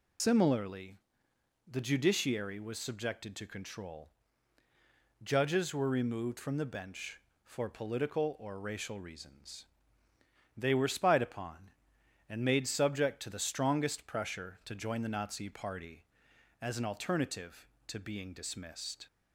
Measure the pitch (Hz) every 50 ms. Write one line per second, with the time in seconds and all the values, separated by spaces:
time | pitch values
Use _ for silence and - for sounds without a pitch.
0 | _ _ _ - - 220 240 226 185 147 131 113 101 95 95 95 95 95 95 -
1 | _ _ _ _ _ _ _ _ _ _ _ _ _ - 127 131 120 123 139 135
2 | 131 180 202 - - 143 117 107 101 98 98 104 107 113 113 - - - 117 104
3 | 113 117 107 - - 107 98 - 107 - - 101 92 - - - 101 87 80 78
4 | 78 - _ _ _ _ _ _ _ _ _ _ _ _ _ _ _ _ _ _
5 | _ _ _ _ 110 - 139 139 143 143 165 190 180 151 151 143 135 135 131 127
6 | 123 120 117 113 117 120 120 - - 139 135 147 151 127 - 104 92 95 92 -
7 | - - - - _ _ _ _ _ - - - 120 104 - - 113 107 117 123
8 | 147 147 - 160 151 151 135 - 107 104 98 98 98 104 107 104 - - 107 101
9 | 90 85 80 76 - 73 67 71 71 - - - - _ _ _ _ _ _ _
10 | _ _ _ _ _ _ _ _ _ _ _ 120 117 131 135 131 131 135 - -
11 | - 185 165 135 120 - - - 95 85 78 80 98 101 _ _ _ _ _ _
12 | _ _ _ _ _ - 107 113 123 131 131 139 131 123 - - 143 143 139 135
13 | 147 139 - - - 117 92 101 - - - - 135 135 143 151 147 143 - -
14 | - - - 113 104 - - 101 90 92 95 - _ - 110 98 104 110 113 113
15 | 113 113 107 104 104 101 - - 104 98 - - - 101 95 92 82 82 82 80
16 | _ _ _ _ _ _ _ _ _ _ _ _ 120 120 120 117 117 107 101 -
17 | - - 180 165 135 - - - 87 87 - - - _ _ _ _ - - 107
18 | 92 107 107 101 95 92 90 - 80 - - 92 87 82 80 - - - - _
19 | - - _ _ _ _